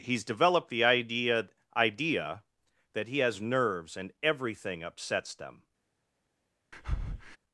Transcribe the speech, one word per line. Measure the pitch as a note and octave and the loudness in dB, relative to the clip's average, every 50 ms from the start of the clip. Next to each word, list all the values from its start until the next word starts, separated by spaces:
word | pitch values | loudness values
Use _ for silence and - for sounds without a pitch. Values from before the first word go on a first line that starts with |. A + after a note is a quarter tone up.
| F#2+ | 0
He's | A2+ B2 A2+ - | 0 -2 -2 0
developed | - A2 G#2+ D#3+ F3+ F3+ E3 - - | -4 2 4 4 6 6 4 0 0
the | B2 A2+ A#2 | 0 4 6
idea | A#2+ B2 B2 A#2 A2+ A#2 A#2+ A#2+ A#2+ A#2 A2+ G2 - _ _ _ _ - | 6 6 6 2 -2 -4 -2 0 2 2 2 0 -4 _ _ _ _ 0
idea | A#2+ A#2 A2+ G#2 G#2+ D3+ E3 C3 F2 D#2 D2+ E2 G#2+ _ _ _ _ _ _ _ _ _ _ _ | 2 2 2 2 -2 -4 -2 -2 -2 -2 -4 -8 -10 _ _ _ _ _ _ _ _ _ _ _
that | A2 G#2+ | -6 -6
he | A2+ C3 C#3+ | -2 0 0
has | B2+ A#2+ G#2+ G2 | 0 0 0 -2
nerves | G#2+ A#2 B2+ C3 B2 A2 F#2+ F2 E2 D#2+ - | -4 0 2 2 2 2 0 -2 -8 -10 -10
and | F#2+ F#2+ F#2+ _ _ - | -10 -10 -10 _ _ 0
everything | D#3 D#3 C3+ C3 A#2 G#2 - - G#2 F2+ E2 | 0 0 0 -4 -6 -6 -6 -6 -6 -6 -6
upsets | E2+ E2 - - - - A2 F#2+ - - - | -8 -10 -10 -10 -4 -2 -2 -2 -2 -4 -14
them. | - D2 C2 B1 - _ _ _ _ _ _ _ _ _ _ _ _ _ _ _ _ _ _ _ _ _ _ - - - - - - - - - - - - - _ _ _ | -12 -14 -14 -14 -18 _ _ _ _ _ _ _ _ _ _ _ _ _ _ _ _ _ _ _ _ _ _ -20 -10 -4 -2 -2 -2 -2 -6 -6 -10 -12 -18 -20 _ _ _